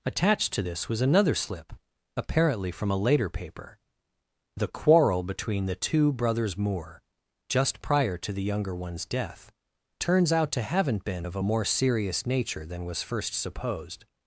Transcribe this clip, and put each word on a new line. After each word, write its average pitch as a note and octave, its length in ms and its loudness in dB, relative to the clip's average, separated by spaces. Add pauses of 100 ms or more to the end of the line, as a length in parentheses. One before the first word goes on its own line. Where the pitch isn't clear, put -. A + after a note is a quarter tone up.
Attached - 480 2
to G#2 100 0
this F2 260 -4
was A2+ 140 -2
another D3 340 4
slip, - 380 -6 (420)
apparently B2 560 2
from G2+ 200 -2
a G2 60 2
later A2+ 320 2
paper. - 500 -10 (760)
"The G#2+ 140 -2
quarrel C3 540 4
between G2 420 -2
the F#2 100 0
two D3 380 2
brothers A#2 440 -2
Moore, G2 460 -4 (460)
just - 320 0
prior C3 380 2
to - 120 -6
the G2 120 -2
younger G2+ 320 -2
one's F2+ 300 -6
death, - 460 -6 (480)
turns F3 320 4
out D#3+ 220 2
to A#2+ 100 0
haven't D3+ 400 0
been F2+ 240 -4
of F2+ 120 -6
a G2 60 0
more A2 260 2
serious A2+ 600 0
nature B2 400 -2
than F2 200 -6
was F2 180 -4
first - 320 -4
supposed. F2+ 680 -6 (220)